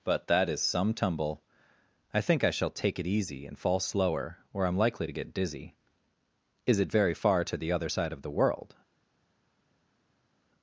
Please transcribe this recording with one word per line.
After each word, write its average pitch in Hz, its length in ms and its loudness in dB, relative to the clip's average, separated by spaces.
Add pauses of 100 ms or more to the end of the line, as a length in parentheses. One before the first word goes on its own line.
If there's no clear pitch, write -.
but 85 260 -2
that 87 220 4
is 73 120 -2
some 95 320 0
tumble. 78 500 -2 (680)
I 107 80 2
think 160 220 2
I 92 80 4
shall 80 200 -2
take - 280 -2
it 85 80 -4
easy 87 380 -2
and - 120 -12
fall 92 220 0
slower, 85 600 -2 (140)
or 98 120 -2
I'm 90 120 0
likely 104 300 0
to 76 60 -8
get 76 200 -6
dizzy. 82 420 -4 (880)
Is 110 140 4
it 92 120 2
very 101 220 4
far 90 340 2
to - 120 -6
the 80 140 -4
other 85 180 0
side 80 240 -2
of 71 100 -10
the 78 80 -8
world?" 101 460 -2 (1900)